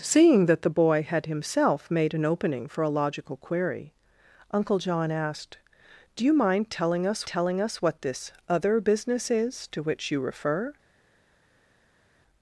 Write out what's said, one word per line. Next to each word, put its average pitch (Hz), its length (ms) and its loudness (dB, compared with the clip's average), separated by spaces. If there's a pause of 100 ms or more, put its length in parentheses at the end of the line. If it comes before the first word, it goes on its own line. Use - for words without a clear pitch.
Seeing 294 440 6
that 165 160 4
the 160 120 0
boy 160 280 4
had 156 240 -4
himself 156 640 0
made 160 240 2
an 156 100 0
opening 151 420 -2
for - 160 -4
a 156 60 0
logical 147 480 -4
query, 160 560 -6 (560)
Uncle 208 300 0
John 165 320 -2
asked: 156 480 -6 (560)
"Do 226 100 -4
you 294 80 4
mind 214 380 2
telling 175 340 0
us 208 240 -4
telling 180 320 -2
us 220 240 -4
what 165 200 -2
this - 280 -6 (180)
other 196 320 2
business 220 520 -2
is, 233 400 -4
to 156 100 -6
which 151 300 -4
you 143 80 0
refer?" 156 520 -4 (1700)